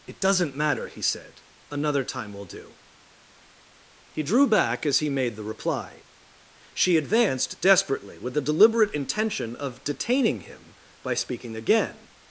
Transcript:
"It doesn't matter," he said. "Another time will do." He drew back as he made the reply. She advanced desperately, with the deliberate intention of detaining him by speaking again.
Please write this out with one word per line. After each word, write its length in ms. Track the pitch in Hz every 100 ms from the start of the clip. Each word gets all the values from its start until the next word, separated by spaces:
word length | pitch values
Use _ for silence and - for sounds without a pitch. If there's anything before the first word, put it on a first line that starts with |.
| -
"It 120 | 113
doesn't 360 | 196 185 160
matter," 320 | 131 151 123 92
he 160 | -
said. 380 | - - 80 - - - -
"Another 340 | 143 151 139
time 300 | 123 131 104
will 140 | 101 98
do." 300 | 101 - - - - - - - - - - - - - - -
He 120 | -
drew 240 | 143 233 269
back 360 | 202 120 123
as 140 | 151 -
he 140 | 151
made 240 | 139 127
the 80 | 110
reply. 640 | 107 110 165 135 98 - - - - - - - -
She 240 | - - 165
advanced 640 | 135 226 208 131 - -
desperately, 560 | 180 190 - 135 101 85
with 160 | 117
the 80 | 139
deliberate 520 | 139 156 220 226 214
intention 600 | 147 131 208 220 - 113
of 280 | 120 139 120
detaining 580 | - 135 - 269 233 110
him 340 | - - - - - -
by 100 | 127
speaking 420 | 123 - 120 120
again. 540 | 110 113 220 135 - - - -